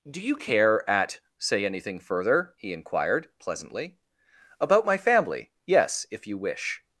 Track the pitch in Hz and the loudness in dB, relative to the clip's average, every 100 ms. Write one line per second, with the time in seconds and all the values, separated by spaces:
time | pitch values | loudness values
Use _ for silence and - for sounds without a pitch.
0 | 143 151 226 285 - 110 110 110 - 101 | -14 -8 -6 -6 0 4 4 4 2 0
1 | 92 - _ _ - 107 101 95 104 90 | 0 -6 _ _ -2 0 0 -4 -8 -12
2 | - 90 98 156 180 _ 101 82 - 85 | -4 -2 2 0 0 _ -10 -10 -4 -2
3 | 78 139 160 _ - 78 78 117 170 _ | 0 -2 -4 _ -8 -8 -8 -10 -10 _
4 | _ _ _ _ _ _ - 202 220 190 | _ _ _ _ _ _ 4 4 4 0
5 | 240 233 160 - - _ - 165 80 - | 4 2 2 -6 -10 _ 4 4 4 -4
6 | - 107 104 98 95 - - - _ _ | -8 -12 -8 -6 -6 -6 -8 -10 _ _